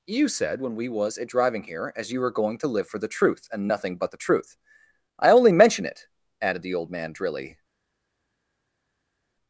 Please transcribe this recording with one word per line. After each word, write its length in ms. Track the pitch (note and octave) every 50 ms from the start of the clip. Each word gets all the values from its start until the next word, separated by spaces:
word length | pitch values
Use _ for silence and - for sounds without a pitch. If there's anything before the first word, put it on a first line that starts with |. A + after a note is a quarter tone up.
| _
"You 200 | - G#3 C4 D4+
said, 340 | A#3 - - - D2+ F2+ A#2
when 140 | C3+ B2 A2+
we 140 | A2 A#2+ B2+
was 280 | A#2 G#2 G2+ G#2+ -
a 80 | - B2
driving 380 | A#2 - B2 B2 B2+ A2+ G#2 -
here, 300 | - E2 E2 A2 C#3 -
as 160 | - A2 G#2
you 80 | B2 B2+
were 120 | B2+ B2
going 260 | A2+ A2 G#2+ G#2+ A2+ -
to 80 | -
live 200 | C#3+ A2+ G2+ F2+
for 140 | - - G#2
the 80 | G#2+
Truth 400 | G#2+ - - - A#2+ - - - -
and 180 | A2+ G#2 G2
nothing 300 | G#2 G#2+ G2+ - F#2+ F2+
but 140 | F2 F#2 -
the 60 | -
Truth. 380 | _ - - E3 - - - - _ _ _ _ _ _ _ _ _ _ _ _ -
I 120 | - D#3+
only 200 | G#3 B3 B3 A3+
mention 340 | F3 E3 A3 A#3 - - F2+
it," 220 | C2+ - - - _ _ _ _ _ _ _
added 220 | A2 F#2+ F2+ F2+
the 120 | E2+ F#2 F2+
old 160 | F2 E2+ D#2
man 220 | F2+ F2 E2 D#2+
drily. 460 | D#2 - G2 F2 D2 C#2 C2+ C2+ - _ _ _ _ _ _ _ _ _ _ _ _ _ _ _ _ _ _ _ _ _ _ _ _ _ _ _ _ _ _ _ _ _ _ _ _ _ _